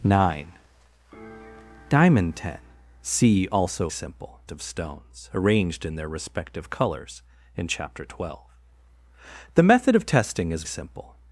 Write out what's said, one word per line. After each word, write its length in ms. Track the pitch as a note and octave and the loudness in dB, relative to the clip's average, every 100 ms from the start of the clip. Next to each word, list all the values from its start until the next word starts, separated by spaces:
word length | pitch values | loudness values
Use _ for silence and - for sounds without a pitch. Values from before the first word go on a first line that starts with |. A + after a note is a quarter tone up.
Nine 500 | G2+ G2 F#2 D2+ D#2+ - _ _ _ _ _ - - - - - - - - | 4 4 4 0 -12 -20 _ _ _ _ _ -20 -20 -20 -20 -20 -20 -20 0
Diamond 460 | D3 F3+ C3 E2+ | 4 6 4 2
ten 220 | - F#2 - - - _ _ | -4 -10 -12 -18 -20 _ _
(See 440 | - - A#2+ G2+ F#2 | -8 2 4 4 2
also 360 | G2+ F2+ - E2+ | 0 -2 -4 -6
simple 520 | - D2 - - - - | -6 -12 -14 -18 -18 -18
of 120 | D#2+ | -14
stones, 680 | - - D#2+ C#2+ - - - | -12 -10 -10 -12 -20 -20 -8
arranged 500 | F#2+ F#2+ G#2+ F2 D#2+ | 0 2 2 2 -4
in 120 | E2 D#2+ | -8 -8
their 120 | D#2 | -8
respective 600 | D#2 - - D#2+ - - | -10 -8 -10 -8 -12 -12
colours, 520 | - A#2 D2+ - - _ _ _ - | -4 -4 -4 -12 -20 _ _ _ -10
in 100 | F2 | -8
Chapter 380 | - D#2 - | -6 -8 -12
twelve.) 420 | C#2+ - F2 C#2 _ _ _ _ _ _ _ _ - - - - | -16 -10 -10 -10 _ _ _ _ _ _ _ _ -20 -20 0 4
The 80 | |
method 320 | F3+ B3 C4+ A3+ | 6 6 6 2
of 100 | - | 4
testing 460 | C3+ A2+ - E2+ | 0 2 -4 -2
is 140 | D#2+ | -4
simple. 520 | D#2+ - - - - - - | -6 -12 -12 -16 -18 -20 -20